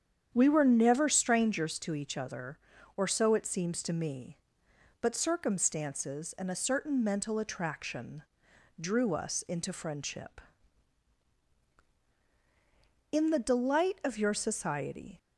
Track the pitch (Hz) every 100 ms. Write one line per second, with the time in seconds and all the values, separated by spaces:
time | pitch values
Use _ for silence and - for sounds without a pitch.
0 | _ _ _ 233 277 311 277 233 233 247
1 | 302 - - 233 226 185 160 - - 151
2 | 143 151 127 127 127 151 _ - - -
3 | 190 - 220 220 - - 175 170 - 165
4 | 160 131 120 - _ _ _ _ _ _
5 | 226 - 320 339 - 190 - 156 147 -
6 | 147 143 170 - 185 180 - 269 311 269
7 | 214 202 214 220 214 - 165 139 - 135
8 | 117 143 - _ _ - _ - 165 226
9 | 240 151 - - - 170 185 - 165 147
10 | 139 - - - - _ _ _ _ _
11 | _ _ _ _ _ _ _ _ _ _
12 | _ _ _ _ _ _ _ _ _ _
13 | _ 302 320 311 226 247 254 294 370 370
14 | 277 208 208 208 - - 170 143 139 -
15 | - 185 _